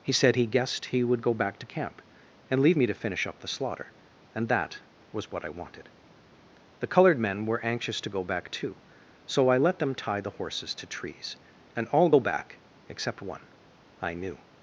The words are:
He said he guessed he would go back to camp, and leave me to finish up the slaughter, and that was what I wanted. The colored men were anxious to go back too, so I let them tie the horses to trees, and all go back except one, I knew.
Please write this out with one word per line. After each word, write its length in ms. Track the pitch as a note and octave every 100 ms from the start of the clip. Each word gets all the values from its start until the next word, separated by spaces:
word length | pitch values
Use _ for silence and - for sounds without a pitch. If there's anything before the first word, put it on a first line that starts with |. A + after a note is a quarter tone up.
He 100 | -
said 240 | C3 C3
he 120 | A#2+ A2+
guessed 380 | B2 B2+ -
he 180 | - B2+
would 180 | A#2+ B2
go 120 | A#2
back 260 | A2+ G2+ -
to 60 |
camp, 360 | A#2 - F#2 - - - - - -
and 120 | C3
leave 180 | D3 E3
me 100 | A#2+
to 80 |
finish 320 | G2 A2 F2+ G2
up 140 | -
the 80 | -
slaughter, 440 | - C3 F2 - - - - -
and 140 | A2 A2+
that 320 | A2+ D2+ - - _ -
was 200 | A2 -
what 120 | F#2
I 40 | E2
wanted. 400 | E2+ D#2+ - - - - - - - - - - -
The 60 | -
colored 320 | - F#3 C#3
men 260 | G#2+ G2
were 200 | A2 A#2
anxious 360 | A#2 A#2 - A2
to 80 | -
go 120 | G2
back 280 | F2+ F2+ -
too, 280 | - B2+ F#2 - - - - -
so 220 | - B2+
I 100 | B2+
let 220 | D#3+ F3+
them 140 | D3
tie 260 | C3 - G2+
the 100 | G2+
horses 440 | - F2 - - -
to 100 | -
trees, 500 | - E2 - - - - - -
and 140 | - A2+
all 220 | D3 F3
go 120 | C#3+
back 400 | G#2 C#2+ - - - - -
except 340 | - - -
one, 260 | G2 C#2 - - - - - -
I 120 | F2
knew. 260 | E2+ F#2+ D2+ - -